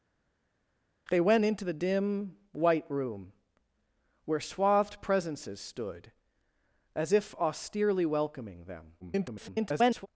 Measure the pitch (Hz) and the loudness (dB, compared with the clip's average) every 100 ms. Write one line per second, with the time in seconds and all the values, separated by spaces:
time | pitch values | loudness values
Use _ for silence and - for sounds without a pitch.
0 | _ _ _ _ _ _ _ _ _ _ | _ _ _ _ _ _ _ _ _ _
1 | - 180 175 226 214 214 180 151 180 196 | 0 2 6 6 4 0 -4 -2 0 2
2 | 202 202 202 160 _ 143 170 165 - 143 | 0 -2 -6 -12 _ 0 2 2 0 -4
3 | 131 101 92 _ _ _ _ _ _ _ | -2 -6 -12 _ _ _ _ _ _ _
4 | _ _ - 156 - - 196 202 208 - | _ _ -4 -4 -4 2 4 6 2 -4
5 | - 196 165 143 117 101 - - 104 87 | 0 0 0 -6 -8 -10 -12 -6 -6 -8
6 | 98 _ _ _ _ _ _ _ _ - | -16 _ _ _ _ _ _ _ _ -6
7 | 156 202 202 - 165 - - 208 208 190 | 2 2 2 -2 -2 -2 -8 0 2 2
8 | 165 151 151 151 110 87 85 85 80 - | 2 2 0 -4 -12 -12 -12 -12 -14 -16
9 | 90 196 185 220 - 190 214 151 247 233 | -4 -2 -2 -8 -8 -6 -2 2 2 2
10 | - | -8